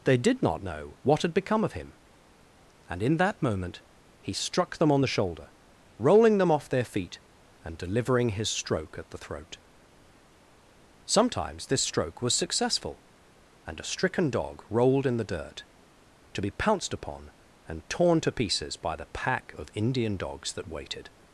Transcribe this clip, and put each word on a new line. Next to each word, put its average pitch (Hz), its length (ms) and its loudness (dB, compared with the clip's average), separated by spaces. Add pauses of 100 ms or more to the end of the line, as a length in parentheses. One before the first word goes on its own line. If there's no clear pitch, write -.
They 131 140 4
did 240 240 2
not 87 220 0
know 76 400 -8
what 147 180 4
had 175 120 -2
become 214 300 0
of 151 100 -2
him; 73 220 -12 (920)
and 90 140 -4
in 151 140 4
that 185 240 0
moment 95 400 -2 (380)
he 101 140 -8
struck - 440 -2
them 156 140 4
on 139 120 6
the 123 120 0
shoulder, 85 360 -2 (480)
rolling 208 400 8
them 185 120 4
off 147 200 0
their 127 160 2
feet - 340 -6 (440)
and 80 120 -8
delivering 120 540 2
his 101 200 -2
stroke - 480 -4
at 82 120 -14
the - 80 -14
throat. - 400 -12 (1500)
Sometimes 85 640 2
this 131 160 0
stroke - 400 -2
was 123 120 0
successful, - 680 -2 (640)
and 80 120 -8
a - 120 -10
stricken 180 400 0
dog 73 400 -4
rolled 131 360 4
in 123 120 0
the 110 60 -2
dirt, 78 400 -8 (680)
to 101 100 -4
be 101 80 -2
pounced - 440 -2
upon 73 360 -12 (380)
and 80 220 -10
torn 170 320 4
to - 100 0
pieces - 460 -4
by 80 180 -4
the 76 160 -12
pack - 460 -4
of - 160 -12
Indian 113 420 0
dogs 71 380 -8
that - 140 -10
waited. 71 420 -12 (240)